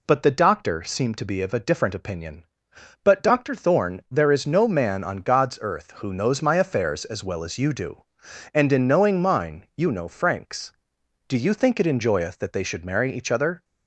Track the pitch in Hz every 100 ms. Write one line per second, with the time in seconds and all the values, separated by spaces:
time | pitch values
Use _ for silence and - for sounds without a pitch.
0 | - 147 147 131 175 208 - 82 90 -
1 | 123 113 107 98 95 120 - 165 107 92
2 | - 90 80 78 _ _ _ - - _
3 | - 196 214 247 - 233 180 165 90 92
4 | _ 131 147 143 147 175 233 160 113 98
5 | 90 98 98 127 131 - 107 80 - -
6 | 101 92 107 139 151 175 190 110 80 76
7 | - 113 92 85 82 - 143 143 85 -
8 | _ _ - - - 151 143 135 127 156
9 | 208 185 190 143 85 76 - - 170 95
10 | 85 - 175 113 - - - _ _ _
11 | _ _ _ 127 147 214 262 233 170 127
12 | 113 98 82 - 98 101 92 95 90 98
13 | 131 92 - 120 151 175 _ _